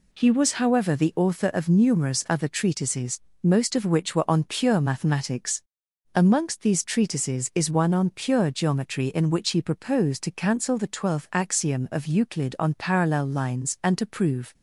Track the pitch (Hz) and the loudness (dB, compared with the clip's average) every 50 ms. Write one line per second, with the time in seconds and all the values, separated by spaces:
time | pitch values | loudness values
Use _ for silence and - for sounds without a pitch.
0 | _ _ _ - 240 240 226 262 285 - - - 247 247 240 247 208 180 151 139 | _ _ _ 2 2 4 4 4 2 0 0 0 0 2 2 2 2 0 2 2
1 | 156 165 - - 180 190 175 - - - - - 160 170 175 196 233 262 240 175 | 2 0 2 0 0 0 0 0 -4 -2 -2 -2 2 4 4 6 6 4 4 2
2 | 143 135 131 - - - 170 151 156 143 - - - 190 151 - 139 131 - 135 | 2 0 -2 -4 -2 -2 -2 -2 -2 -4 -4 -2 -2 -2 -2 -2 -4 -4 -4 -4
3 | 123 123 - - - - _ _ - 175 180 214 240 - - 254 202 185 165 156 | -4 -6 -8 -10 -12 -20 _ _ 2 2 4 4 2 0 -2 -2 0 2 0 0
4 | - - - 170 - - 160 156 151 _ - - 254 254 226 175 143 135 135 - | 0 0 -2 -2 0 2 2 2 0 _ -4 -2 0 2 2 2 2 0 -2 0
5 | - 156 151 143 139 - 131 123 _ - - - _ _ _ _ _ _ _ _ | 0 0 0 0 -2 -4 -6 -6 _ -6 -8 -8 _ _ _ _ _ _ _ _
6 | _ _ _ 175 180 190 233 294 330 330 - - - 220 196 165 - - - 233 | _ _ _ 4 6 6 6 4 2 -4 -8 -2 0 0 0 0 -2 -2 0 0
7 | 220 - - 139 - 139 131 127 123 - _ 170 160 156 156 160 160 165 175 180 | 0 0 -2 -4 -4 -4 -4 -4 -6 -4 _ -2 -2 0 2 2 2 4 2 2
8 | 185 180 _ - - - 262 247 196 147 135 - 165 156 143 135 131 - - 139 | 0 0 _ -4 -2 0 2 2 2 0 0 0 0 0 0 0 -4 -4 -4 -4
9 | 131 131 - 160 165 156 160 170 - - - 175 - - 151 _ - - 269 277 | -4 -2 0 0 0 2 0 0 -2 0 -2 0 0 0 -6 _ -4 -2 0 0
10 | - 143 135 - - 170 - - - 190 226 233 - - 254 226 208 - - - | 2 0 -2 -4 -6 -8 -8 -2 -2 0 0 0 0 -2 -2 -2 -2 -6 -6 -4
11 | - 190 160 147 - _ - 180 190 - - - - 151 135 127 127 - - 160 | -2 -2 -2 -2 -4 _ -4 -4 -2 -2 -4 -2 -2 -2 -2 -2 -4 -4 -4 -6
12 | 143 156 151 202 233 _ - 165 139 131 - - - 156 151 _ - 175 185 185 | -4 0 0 0 0 _ -2 -4 -4 -4 -2 -2 -2 -2 -2 _ -2 0 0 2
13 | 175 160 151 147 143 135 139 139 131 127 127 127 131 - - _ - 185 185 - | 2 2 0 0 -2 -2 -2 -2 -2 -2 -4 -4 -4 -6 -8 _ 0 0 0 0
14 | 220 - - - 202 156 131 123 123 - _ _ | -2 -8 -4 -2 0 0 0 -2 -6 -12 _ _